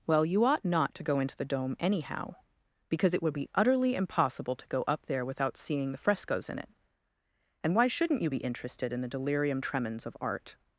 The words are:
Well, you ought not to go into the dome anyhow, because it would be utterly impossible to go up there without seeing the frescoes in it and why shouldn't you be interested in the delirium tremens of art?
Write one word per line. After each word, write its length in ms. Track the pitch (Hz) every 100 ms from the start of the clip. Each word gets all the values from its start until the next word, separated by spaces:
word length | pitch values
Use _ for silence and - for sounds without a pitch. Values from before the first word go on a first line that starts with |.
| -
Well, 180 | 156
you 180 | 160 196
ought 220 | 240 294
not 300 | 180 170 143
to 80 | -
go 160 | 151 139
into 180 | 135 -
the 80 |
dome 300 | 139 135 131 131
anyhow, 560 | 185 196 135 - - - _ _ _ _ _
because 240 | 160 180
it 80 | 170
would 120 | 165
be 160 | 143 -
utterly 400 | - 226 262 254
impossible 600 | 240 190 - 135 - -
to 120 | 127 -
go 160 | 131 -
up 180 | 151
there 180 | - 135
without 340 | 127 135 135 -
seeing 340 | - 143 135
the 60 | 139
frescoes 520 | - 208 - 95 -
in 100 | -
it 100 | - _ _ _ _ _ _ _ _ _
and 120 | 160
why 120 | 196 247
shouldn't 340 | - 330 294
you 80 | 165
be 100 | 131
interested 560 | 127 120 - - 123
in 80 | 123
the 60 | 123
delirium 540 | 135 135 143 147 135
tremens 440 | - 135 113 113 117
of 100 | -
art? 340 | 123 101 - - _